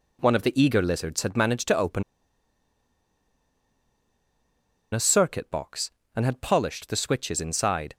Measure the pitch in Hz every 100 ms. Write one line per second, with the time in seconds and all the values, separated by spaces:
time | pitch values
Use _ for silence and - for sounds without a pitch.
0 | _ _ 123 117 127 131 143 113 90 85
1 | 80 76 107 107 113 120 - 82 92 -
2 | - _ _ _ _ _ _ _ _ _
3 | _ _ _ _ _ _ _ _ _ _
4 | _ _ _ _ _ _ _ _ _ 110
5 | - 208 180 - - 78 - - - _
6 | _ - 123 123 - 180 92 - - 107
7 | - 131 - 80 82 - 107 87 76